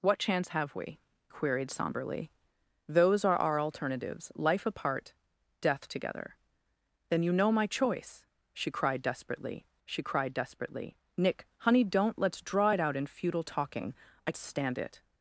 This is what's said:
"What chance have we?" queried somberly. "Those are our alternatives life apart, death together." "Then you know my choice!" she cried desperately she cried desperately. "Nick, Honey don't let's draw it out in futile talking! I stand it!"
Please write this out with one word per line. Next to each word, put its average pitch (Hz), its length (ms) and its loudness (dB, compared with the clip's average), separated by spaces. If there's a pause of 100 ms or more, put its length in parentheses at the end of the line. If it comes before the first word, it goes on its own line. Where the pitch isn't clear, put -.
"What 202 160 4
chance 180 320 0
have 151 240 -2
we?" - 240 -8 (300)
queried 135 420 -2
somberly. - 640 -4 (560)
"Those 180 360 4
are 185 140 4
our 151 220 2
alternatives 139 720 -4
life 160 320 2
apart, - 480 -4 (460)
death 143 280 0
together." - 480 -8 (760)
"Then 165 120 4
you 170 100 2
know 196 200 4
my 214 160 4
choice!" - 580 -2 (280)
she - 180 -4
cried 135 320 0
desperately - 640 -6 (180)
she - 180 -6
cried 135 320 -2
desperately. - 640 -6 (160)
"Nick, 180 320 2 (120)
Honey 240 260 6
don't 202 340 2
let's 185 220 0
draw 208 300 2
it 208 100 2
out 147 180 0
in 139 80 -2
futile 165 380 -4
talking! - 500 -4 (320)
I 165 80 0
stand 131 440 -4
it!" - 240 -8 (180)